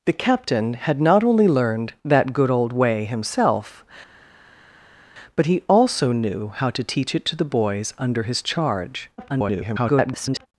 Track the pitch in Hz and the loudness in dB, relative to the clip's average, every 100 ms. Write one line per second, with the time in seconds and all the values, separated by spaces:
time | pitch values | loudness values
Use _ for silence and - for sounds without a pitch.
0 | - 160 - 254 - 120 113 120 - 139 | -2 -2 0 0 0 -2 -2 -4 -4 0
1 | 156 202 233 226 208 135 120 110 113 _ | 4 4 4 4 4 4 2 -2 -6 _
2 | 147 143 131 123 131 123 120 123 123 110 | 2 2 2 0 2 2 0 2 2 0
3 | 107 117 107 - 202 107 - - _ - | -4 -6 -4 0 2 0 -4 -20 _ -20
4 | - - - - - - - - - - | -20 -20 -20 -20 -20 -20 -20 -20 -20 -20
5 | - - - - 156 180 - 202 247 - | -20 -20 -8 -2 0 0 4 4 4 0
6 | 131 117 110 95 107 - 131 123 123 - | 0 0 -2 -4 -6 -4 -4 -4 -4 -4
7 | 127 165 - 160 151 123 104 101 107 - | -2 -4 -6 -6 -2 0 0 -2 -8 -6
8 | 127 117 110 120 - - 151 98 90 131 | -4 -2 -4 -6 -4 -2 -2 -2 -6 -12
9 | - - - 135 101 95 107 107 117 139 | -16 -20 -6 -2 0 -2 -4 -2 2 2
10 | 127 131 - 131 _ | 0 -4 -6 -6 _